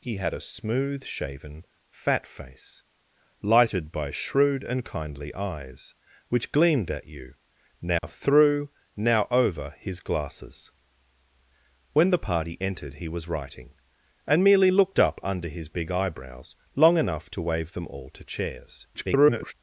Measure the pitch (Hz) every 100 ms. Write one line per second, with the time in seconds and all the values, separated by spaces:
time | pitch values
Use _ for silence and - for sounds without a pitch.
0 | 127 98 90 - - - 107 123 139 139
1 | - - 73 69 76 76 - _ _ -
2 | - 139 - - 67 - - - _ _
3 | _ _ _ _ 101 117 120 95 78 78
4 | 71 - - 135 143 139 101 127 - 85
5 | 76 71 73 - 101 78 67 65 - _
6 | _ _ _ 123 - 143 170 143 82 73
7 | - 73 64 - _ _ _ _ 85 85
8 | - - - 147 151 147 143 _ _ -
9 | 113 113 101 123 120 78 71 - 101 87
10 | - 82 71 - 58 - - _ _ _
11 | _ _ _ _ _ _ _ _ _ 147
12 | 180 180 - 85 82 - 98 92 71 69
13 | 82 82 82 80 69 - 62 _ _ _
14 | _ _ - 160 196 196 185 185 185 -
15 | 85 - 98 95 80 80 76 90 82 90
16 | 95 69 65 64 - - _ - 160 175
17 | 110 78 - - 82 82 82 90 85 69
18 | 67 - - - 90 64 64 - - -
19 | 98 135 147 117 - -